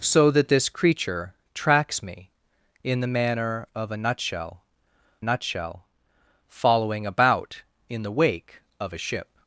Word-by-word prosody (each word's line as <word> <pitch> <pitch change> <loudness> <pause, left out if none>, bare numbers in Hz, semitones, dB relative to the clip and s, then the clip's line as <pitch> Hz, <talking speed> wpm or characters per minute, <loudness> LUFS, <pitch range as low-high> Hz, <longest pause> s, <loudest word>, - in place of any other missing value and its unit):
So 150 -2 +7
that 145 -1 +4
this 140 -2 +4
creature 95 - 0 0.2
tracks 150 0 +3
me 90 0 -15 0.5
in 125 -1 -1
the 125 0 -2
manner 115 -2 -1
of 110 0 -6
a 110 - -5
nutshell 90 -7 -4 0.6
nutshell 85 +1 -4 0.6
following 110 -2 +1
about 95 - +2 0.3
in 115 -2 -7
the 100 - -6
wake 145 - 0 0.2
of - - -6
a - - -10
ship. - - -7
115 Hz, 135 wpm, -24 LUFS, 95-130 Hz, 0.6 s, So